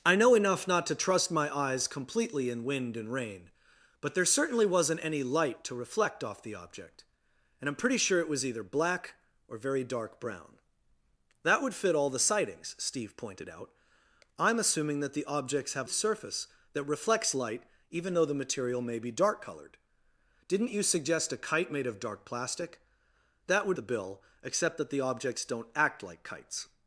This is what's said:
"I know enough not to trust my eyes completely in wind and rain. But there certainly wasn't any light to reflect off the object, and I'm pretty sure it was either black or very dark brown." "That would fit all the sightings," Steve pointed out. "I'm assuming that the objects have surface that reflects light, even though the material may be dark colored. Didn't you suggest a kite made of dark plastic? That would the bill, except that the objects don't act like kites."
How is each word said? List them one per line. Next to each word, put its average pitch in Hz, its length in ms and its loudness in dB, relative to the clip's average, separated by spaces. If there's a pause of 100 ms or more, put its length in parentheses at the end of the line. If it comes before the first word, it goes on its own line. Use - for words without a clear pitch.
"I 180 120 8
know 233 180 8
enough 202 340 4
not 175 200 2
to 160 80 0
trust 185 340 2
my 147 260 0
eyes 131 320 0
completely 139 640 -2
in 117 140 -4
wind 127 340 -2
and 110 160 -6
rain. 101 380 -6 (500)
But 147 140 -4
there 185 100 4
certainly 247 400 4
wasn't 170 400 2
any 156 160 -2
light 135 440 2
to 127 100 -8
reflect 139 480 -2
off 107 180 -8
the 107 140 -10
object, 87 500 -16 (540)
and 135 80 -4
I'm 143 80 -2
pretty 247 220 2
sure 185 220 4
it 156 100 -2
was 139 140 0
either 113 200 -4
black 165 500 -2 (340)
or 117 120 -12
very 135 240 0
dark 117 360 -6
brown." 95 380 -10 (840)
"That 185 180 6
would 254 140 -2
fit 185 180 2
all 143 160 4
the 131 80 -2
sightings," 135 600 0
Steve - 360 -6
pointed 92 320 -10
out. - 280 -14 (640)
"I'm 214 180 4
assuming 151 440 0
that 143 120 -4
the 147 120 -2
objects 139 480 -2
have 131 140 -4
surface - 600 -2 (240)
that 143 180 -4
reflects 220 420 0
light, 120 300 -2 (300)
even 175 220 -4
though 165 120 6
the 143 160 -2
material 123 400 -2
may 117 160 -4
be 117 140 -6
dark 196 280 2
colored. 76 380 -16 (680)
Didn't 196 240 0
you 208 100 0
suggest 160 500 0
a 127 60 -6
kite 170 320 0
made 139 160 -4
of 107 140 -6
dark 104 240 -8
plastic? 127 580 -8 (640)
That 202 220 2
would 180 100 2
the 139 80 -4
bill, 98 400 -4 (200)
except - 360 -2
that 151 100 -2
the 139 140 -2
objects 127 420 -2
don't 117 320 -6
act 147 260 2
like 90 220 -14
kites." - 440 -12 (180)